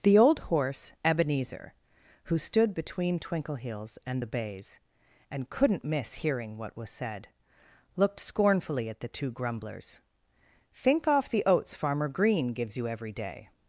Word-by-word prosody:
The 200 0 +9
old 270 +8 +8
horse 140 -5 0
Ebenezer, 150 -5 +1 0.5
who 165 - 0
stood 220 +6 +4
between 175 +1 -2
Twinkleheels 125 -10 -6
and 125 0 -3
the 120 - -5
bays 105 -4 -5 0.5
and 135 -2 -7
couldn't 255 -9 +2
miss 150 -6 0
hearing 120 -8 -3
what 110 -1 -10
was 115 -2 -5
said, 110 -5 -2 0.7
looked 200 +1 +3
scornfully 180 - +2
at 110 0 -10
the 120 - -7
two 140 +2 -2
grumblers. 115 -3 -5 0.7
"Think 285 +5 +3
off 285 -3 +4
the 220 -4 +1
oats 185 -2 +4
Farmer 150 0 -1
Green 160 - +2
gives 120 -2 -3
you 120 -1 -2
every 115 -1 -6
day!" - - -9
140 Hz, 150 wpm, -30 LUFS, 115-180 Hz, 0.7 s, The